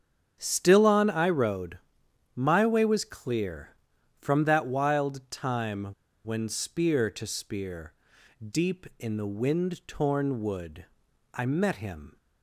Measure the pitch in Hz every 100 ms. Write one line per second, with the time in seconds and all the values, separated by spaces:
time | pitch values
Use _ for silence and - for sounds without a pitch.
0 | _ _ _ _ - - 175 196 214 208
1 | 208 160 175 156 113 95 90 85 _ _
2 | _ _ _ - 135 175 226 220 220 214
3 | - - 135 120 98 78 - _ _ _
4 | _ _ - 143 156 156 131 131 143 147
5 | 143 135 _ - 135 123 110 101 101 101
6 | _ _ 110 113 110 - - - 170 147
7 | 107 - 107 - - 104 95 87 80 _
8 | _ _ - _ 107 151 180 180 - _
9 | 117 107 104 101 127 160 180 170 - -
10 | 143 143 139 127 104 95 85 80 - _
11 | _ _ _ - 123 151 202 160 104 80
12 | 76 _ _ _